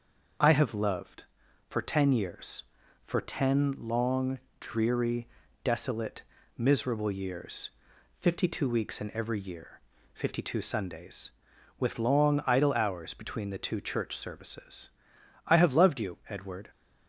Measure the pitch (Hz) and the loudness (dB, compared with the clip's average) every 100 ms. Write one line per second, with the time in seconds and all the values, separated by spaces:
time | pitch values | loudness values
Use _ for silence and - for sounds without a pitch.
0 | _ _ _ _ 151 143 139 104 104 92 | _ _ _ _ 4 6 2 2 0 -2
1 | 98 - - _ _ _ _ - - 151 | -6 -18 -20 _ _ _ _ -6 0 2
2 | 143 123 92 95 - - - _ _ _ | 4 4 0 -6 -10 -10 -12 _ _ _
3 | - 117 - - 135 139 143 135 117 117 | -4 -4 -4 -2 2 4 2 -2 -2 0
4 | 123 131 131 131 _ _ - 117 113 123 | 2 0 -2 -6 _ _ -6 0 2 2
5 | 120 120 117 - _ _ - 117 - 113 | 0 -2 -6 -20 _ _ -2 0 -2 -4
6 | 113 - - _ _ - 120 139 131 110 | -6 -8 -20 _ _ -2 2 2 2 -2
7 | 107 98 95 87 - - - _ _ - | -2 -2 -4 -6 -8 -10 -10 _ _ -20
8 | _ _ 180 165 175 - 131 117 107 - | _ _ -2 0 -2 0 0 0 -2 -4
9 | 107 113 110 107 95 85 - - _ _ | -4 -4 -2 -4 -4 -10 -12 -20 _ _
10 | _ - 139 - - 113 - 113 95 82 | _ -6 -4 -2 -4 -2 -2 -2 -4 -8
11 | 90 - - _ _ _ - _ 123 - | -12 -10 -10 _ _ _ -20 _ -2 0
12 | 117 143 151 147 135 127 143 117 107 90 | 2 4 4 2 2 4 4 2 0 -2
13 | 85 - - 113 101 95 - 104 - 120 | -10 -12 -8 -6 -4 -4 -4 -4 -2 -4
14 | 92 - 95 78 - - - - - _ | -4 -6 -6 -6 -8 -8 -8 -8 -8 _
15 | _ - - - - 165 170 131 180 131 | _ -20 -20 -20 2 6 6 6 6 4
16 | 98 85 - 98 98 92 104 _ _ _ | -6 -6 -10 -10 -8 -10 -12 _ _ _